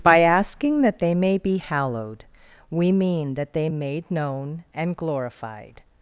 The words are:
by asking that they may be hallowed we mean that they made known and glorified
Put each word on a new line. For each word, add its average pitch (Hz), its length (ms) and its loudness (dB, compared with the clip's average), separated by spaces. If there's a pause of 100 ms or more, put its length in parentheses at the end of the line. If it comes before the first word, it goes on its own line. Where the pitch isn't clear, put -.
by 170 160 8
asking 202 640 2
that 247 180 2
they 170 140 0
may 185 240 2
be 190 200 -2
hallowed 123 680 -4 (480)
we 175 200 0
mean 175 440 0
that 143 180 -6
they 160 180 -2
made 151 400 -6
known 147 540 -6 (100)
and 170 220 -4
glorified 117 880 -8 (180)